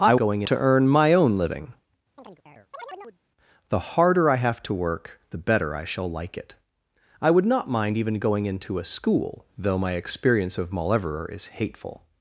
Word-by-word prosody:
'I 120 - +7
going 105 -4 +1
to - - +2
earn 130 0 +4
my 155 +3 +6
own 140 - +5
living. 85 +7 -4 2.0
The - - 0
harder 170 -2 +3
I 130 - +3
have 120 -1 -2
to - - -5
work 85 -3 -5
the - - -11
better 80 -4 0
I 75 +1 -8
shall 90 +1 -5
like 85 +1 -9
it. - - -14 0.7
I 155 - +3
would 180 +4 +5
not 250 - +1
mind 110 -3 -1
even 110 -1 -2
going 105 -1 -1
into 95 -1 -6
a 85 - -8
school, - - -2
though 95 -1 -2
my 95 -1 -2
experience 95 +1 0
of 90 +1 -6
Mauleverer 85 -4 -2
is - - -10
hateful.' 85 - -9
105 Hz, 170 wpm, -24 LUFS, 90-130 Hz, 2.0 s, I